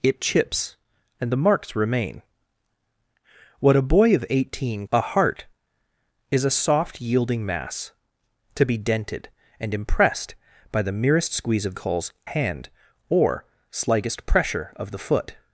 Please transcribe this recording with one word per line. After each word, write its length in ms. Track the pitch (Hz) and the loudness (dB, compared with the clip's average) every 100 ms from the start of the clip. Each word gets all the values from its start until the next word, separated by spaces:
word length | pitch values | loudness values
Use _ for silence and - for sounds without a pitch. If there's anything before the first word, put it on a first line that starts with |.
It 160 | 131 - | 0 0
chips, 580 | - - - - - _ _ _ _ _ | 0 0 0 -6 -8 _ _ _ _ _
and 120 | 120 | -2
the 60 | 127 | 2
marks 380 | 180 196 - | 2 2 -2
remain. 480 | 110 107 123 95 - _ _ _ _ _ _ _ _ _ _ _ _ _ _ | -2 0 -2 -4 -10 _ _ _ _ _ _ _ _ _ _ _ _ _ _
What 160 | 139 | 4
a 80 | 139 | 4
boy 320 | 135 175 233 | 4 4 6
of 100 | 165 - | 4 2
eighteen 560 | 135 131 - 127 104 101 | -2 -2 -6 -6 -6 0
a 80 | 117 | 0
heart 460 | - 196 143 - - _ _ _ _ _ _ _ _ | 2 0 0 -2 -18 _ _ _ _ _ _ _ _
is 140 | 135 | -2
a 60 | 135 | 0
soft 500 | - - 147 - - | -2 0 0 0 -8
yielding 460 | 120 123 120 117 101 | 0 0 2 -2 -2
mass, 460 | 85 65 - - _ _ _ _ _ _ - | -6 -6 -12 -14 _ _ _ _ _ _ 0
to 100 | 127 | 0
be 100 | 113 | 0
dented 540 | 107 110 104 - - _ _ _ | -2 -4 -4 -10 -12 _ _ _
and 160 | 110 | -6
impressed 600 | 104 107 - 190 - - - _ _ _ | -6 0 4 4 2 -14 -18 _ _ _
by 120 | 110 | -2
the 100 | 98 | -2
merest 400 | 101 127 160 - | 0 2 2 0
squeeze 320 | - 117 110 | -6 -2 0
of 120 | 98 | -2
calls 400 | 92 95 87 - _ | -6 -4 -2 -4 _
hand, 440 | - 156 117 73 - _ _ _ _ | -8 -4 -4 -4 -12 _ _ _ _
or 360 | 180 113 - _ _ _ | 2 2 0 _ _ _
slightest 560 | - - 113 113 - | -6 0 0 0 -8
pressure 480 | - 185 - 87 - | 2 2 4 -6 -8
of 140 | - 101 | -10 -10
the 100 | 95 | -10
foot. 360 | - 135 - - _ | 0 0 0 -18 _